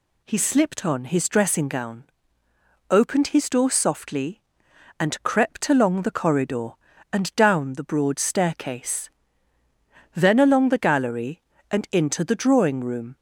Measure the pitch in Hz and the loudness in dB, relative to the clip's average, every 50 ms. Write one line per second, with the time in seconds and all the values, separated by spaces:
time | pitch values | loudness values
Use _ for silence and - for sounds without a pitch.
0 | _ _ _ _ _ - 226 202 - - - 269 311 - - - - 170 143 123 | _ _ _ _ _ -6 -4 -2 -2 0 2 2 2 2 -2 -6 -4 -2 -2 -2
1 | 127 123 165 180 - - - 214 208 180 - - 147 135 143 131 120 117 117 117 | -4 -2 -2 -2 -2 2 0 0 2 2 0 -2 -2 -2 -4 -6 -6 -8 -12 -16
2 | 131 _ _ _ _ _ _ _ _ _ _ _ _ _ _ _ _ _ 185 196 | -20 _ _ _ _ _ _ _ _ _ _ _ _ _ _ _ _ _ 4 4
3 | 240 - - 277 285 - - 294 - - - 247 254 262 - - - 185 147 - | 4 4 2 0 0 2 2 0 0 2 0 0 0 2 0 0 0 0 -2 -4
4 | - - - 139 135 156 208 _ _ _ _ _ _ _ _ _ - - _ _ | -10 -8 -6 -6 -6 -6 -10 _ _ _ _ _ _ _ _ _ -20 -20 _ _
5 | 160 156 - - _ - - 208 240 - _ - - - 294 262 226 185 180 190 | -4 -4 -4 -4 _ -2 2 2 0 0 _ -10 0 2 4 4 4 2 2 -2
6 | 185 226 - - - 170 147 139 131 - 127 120 117 113 - _ _ _ _ _ | -4 -4 -6 0 0 2 2 2 0 -2 -4 -6 -6 -8 -12 _ _ _ _ _
7 | - _ - 202 190 - _ - 220 208 196 160 135 135 131 156 143 - 160 151 | -14 _ -4 -4 -4 -4 _ 2 4 4 4 2 -2 -6 -8 -10 -8 -4 -2 0
8 | 143 139 143 - - - - 202 180 170 160 - - 143 123 120 - - - - | 0 0 -2 -2 -4 -4 0 0 0 -2 -2 -6 -10 -10 -10 -10 -8 -8 -8 -8
9 | - - _ _ _ _ _ _ _ _ _ _ _ _ _ _ _ _ _ - | -8 -12 _ _ _ _ _ _ _ _ _ _ _ _ _ _ _ _ _ -20
10 | _ _ _ 170 170 185 214 240 285 277 277 262 262 254 254 240 - 175 151 139 | _ _ _ 2 2 4 6 6 6 4 4 4 4 2 0 0 2 2 2 2
11 | 127 120 117 120 117 127 165 _ _ _ _ _ _ _ - 214 220 _ - 180 | 0 -2 -6 -6 -6 -8 -10 _ _ _ _ _ _ _ -4 -4 -4 _ 0 0
12 | 156 143 - - 175 - 233 - - 254 269 262 196 151 135 131 123 123 123 120 | 0 0 -2 -4 -2 -2 -2 0 2 4 4 4 4 2 0 -2 -4 -4 -6 -6
13 | 117 120 127 _ | -8 -12 -16 _